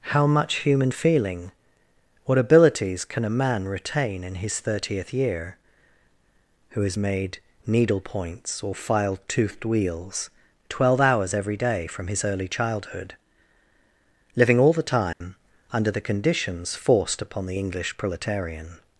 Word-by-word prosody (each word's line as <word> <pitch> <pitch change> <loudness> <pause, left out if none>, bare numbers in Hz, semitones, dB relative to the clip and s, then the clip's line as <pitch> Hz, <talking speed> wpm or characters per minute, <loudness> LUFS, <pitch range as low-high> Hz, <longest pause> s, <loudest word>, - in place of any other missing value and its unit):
How 145 0 +3
much 150 0 +3
human 135 -3 +3
feeling, 100 - 0 0.7
what 130 0 +2
abilities 130 - +6
can 115 - -4
a 110 +2 -2
man 125 -7 0
retain 100 - -3
in 95 +1 -9
his 100 +3 -3
thirtieth 100 -1 -4
year, 95 -9 -2 1.1
who - - -3
has 100 0 -2
made 95 -2 -3 0.3
needle 110 -3 +2
points 90 -4 -7
or - - -4
filed 100 -3 -1
toothed 110 -1 -2
wheels 95 -4 -2 0.4
twelve 130 0 +3
hours 105 -8 +4
every 105 0 -2
day 115 -9 -1
from 90 -1 -9
his 100 -1 -2
early 95 -2 -2
childhood, 115 0 -5 1.2
living 120 0 +6
all 150 +5 +8
the 160 -1 -1
time 95 - -2 0.4
under 110 -2 +1
the 105 - -4
conditions 100 - -1
forced - - +2
upon 95 - -7
the 95 +1 -5
English 95 -2 -5
proletarian? 85 -4 -6
105 Hz, 135 wpm, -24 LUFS, 95-125 Hz, 1.2 s, all